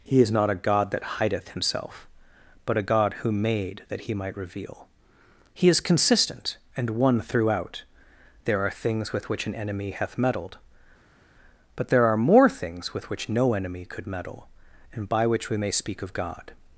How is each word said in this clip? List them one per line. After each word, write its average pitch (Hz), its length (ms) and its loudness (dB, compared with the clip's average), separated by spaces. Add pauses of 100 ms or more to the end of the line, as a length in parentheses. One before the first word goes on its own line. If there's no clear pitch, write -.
He 131 180 6
is 110 100 6
not 104 180 2
a 101 60 0
God 101 360 0
that - 120 -4
hideth 98 460 -4
himself, - 580 -6 (580)
but 113 120 0
a 107 60 0
God 104 320 2
who - 160 -2
made 104 580 -2
that 104 120 -8
he - 140 -6
might 95 200 -6
reveal; - 520 -10 (680)
he - 160 4
is 165 100 4
consistent - 800 2 (180)
and 123 140 -2
one 117 320 2
throughout. 110 640 0 (600)
There 101 200 0
are 95 60 0
things 110 420 -4
with - 160 -6
which 107 160 -4
an - 80 -4
enemy 101 380 -6
hath - 260 -6
meddled; 117 400 -2 (1200)
but 127 120 -6
there 123 180 4
are 110 120 4
more 196 320 8
things - 440 -10
with - 140 -8
which - 220 -6
no 120 240 2
enemy 90 320 -6
could - 200 -12
meddle, 92 440 -10 (420)
and 104 160 -6
by 113 180 2
which 117 220 0
we 110 80 -2
may 104 160 -2
speak - 300 -4
of 95 100 -8
God. 85 400 -8 (260)